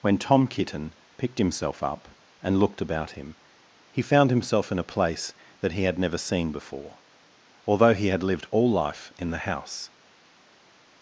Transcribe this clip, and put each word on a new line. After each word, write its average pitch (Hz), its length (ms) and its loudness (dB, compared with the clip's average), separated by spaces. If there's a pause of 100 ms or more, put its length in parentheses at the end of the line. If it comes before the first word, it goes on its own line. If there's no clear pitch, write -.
When 98 160 2
Tom 131 300 4
Kitten 82 480 -6 (220)
picked 127 200 -4
himself 143 460 -2
up 71 260 -6 (320)
and 95 180 0
looked 98 220 2
about 78 300 -4
him, 73 240 -14 (560)
he 131 100 -4
found 143 300 4
himself 113 400 0
in 95 80 0
a 85 40 -2
place 82 500 -2 (260)
that 92 140 -2
he 95 100 -2
had 90 160 0
never 85 180 0
seen 82 340 -2
before, 71 460 -12 (720)
although 107 260 6
he 101 140 0
had 92 160 2
lived 95 260 -2
all 117 200 2
life 80 500 -2
in 87 100 -4
the 80 100 -6
house. - 520 -8 (1120)